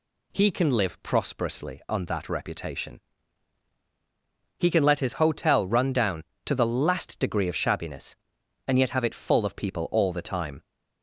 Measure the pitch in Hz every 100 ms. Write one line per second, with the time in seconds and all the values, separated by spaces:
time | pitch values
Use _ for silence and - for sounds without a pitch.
0 | _ _ _ - 202 - 160 120 95 -
1 | - 117 - - 85 - 76 67 - 98
2 | 87 82 - 80 - 80 85 71 - 62
3 | _ _ _ _ _ _ _ _ _ _
4 | _ _ _ _ _ _ 175 160 143 147
5 | 127 - 160 - 165 131 95 117 135 127
6 | 107 80 - _ - 127 117 123 156 180
7 | - - 117 107 92 - 123 101 80 69
8 | - - _ _ _ _ - 131 127 131
9 | 120 - - 135 101 - 98 85 82 110
10 | 95 87 - 92 78 69 _ _ _ _